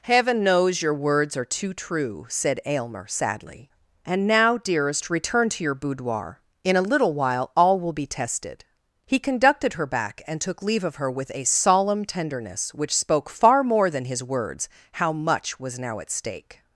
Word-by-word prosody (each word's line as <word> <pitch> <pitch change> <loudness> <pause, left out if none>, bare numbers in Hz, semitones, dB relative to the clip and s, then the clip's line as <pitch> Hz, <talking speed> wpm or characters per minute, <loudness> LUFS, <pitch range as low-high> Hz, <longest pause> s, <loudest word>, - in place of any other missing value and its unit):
"Heaven 245 -2 +4
knows 185 -1 +4
your 150 -2 +1
words 145 0 0
are 125 - -3
too 190 +9 -4
true," 145 - -5
said - - -1
Aylmer, 120 -10 -5
sadly. - - -5 0.3
"And 185 +3 -1
now, 225 +2 +6
dearest, 145 -7 -1
return 230 +8 +2
to 190 - -4
your 140 -3 -1
boudoir. 130 -6 -6 0.2
In 185 0 +3
a 185 +1 +3
little 285 - +3
while 130 -3 -1
all 180 +3 +6
will 170 -1 -4
be 150 -2 -6
tested." 130 - -6 0.4
He 265 - +1
conducted 265 +1 +3
her 155 - -3
back 125 -5 -5
and 155 +1 -7
took 190 +1 -5
leave 215 0 0
of 170 -5 -4
her 135 -2 -3
with 135 +1 -7
a 135 - -7
solemn 195 - +4
tenderness 155 - -5
which 150 -1 -1
spoke 155 -4 +1
far 245 +5 +6
more 215 -7 +3
than 135 -4 -5
his 130 0 -4
words 130 -2 -5 0.2
how 165 -2 0
much 155 -2 -2
was 130 -1 -8
now 120 -4 -7
at - - -14
stake. - - -7
160 Hz, 185 wpm, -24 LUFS, 135-200 Hz, 0.4 s, now